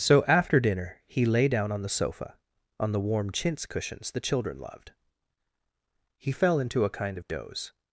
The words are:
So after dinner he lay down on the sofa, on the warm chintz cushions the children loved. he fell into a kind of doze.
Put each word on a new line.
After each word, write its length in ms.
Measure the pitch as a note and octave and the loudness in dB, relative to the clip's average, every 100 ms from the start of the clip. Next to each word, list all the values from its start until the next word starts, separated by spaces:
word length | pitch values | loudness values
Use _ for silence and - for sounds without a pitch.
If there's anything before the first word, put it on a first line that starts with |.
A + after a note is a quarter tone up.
So 240 | - C#3+ | 6 4
after 340 | - E3 - C#3 | 6 2 4 4
dinner 380 | A#2 F#2 F2 - | 4 0 -6 -14
he 200 | _ - | _ 0
lay 220 | A#2 A#2 C3+ | 2 4 2
down 240 | A#2 G#2 | 0 -2
on 120 | G#2 | -4
the 120 | G2 | -4
sofa, 380 | - C#2 - - - _ _ _ _ | -2 -2 -4 -12 -12 _ _ _ _
on 120 | A2 | -2
the 80 | G#2 | 0
warm 320 | G2+ A2 G2+ | 0 0 -2
chintz 360 | - E3+ D#3 - | -2 -4 -4 -6
cushions 420 | - - - - | -6 -8 -10 -8
the 160 | B2+ | -6
children 320 | - C3+ G#2+ C2+ | -2 -2 -2 -8
loved. 360 | B1 - - _ _ _ _ _ _ _ _ _ _ _ _ _ | -12 -14 -20 _ _ _ _ _ _ _ _ _ _ _ _ _
he 140 | C#3 | -6
fell 260 | C3 F3+ D#3+ | 2 2 2
into 260 | B2 C3 | 0 0
a 140 | G2+ - | 0 0
kind 220 | G2+ F#2 | -6 -6
of 100 | - | -8
doze. 460 | D2+ G1+ - - _ _ | -8 -8 -12 -14 _ _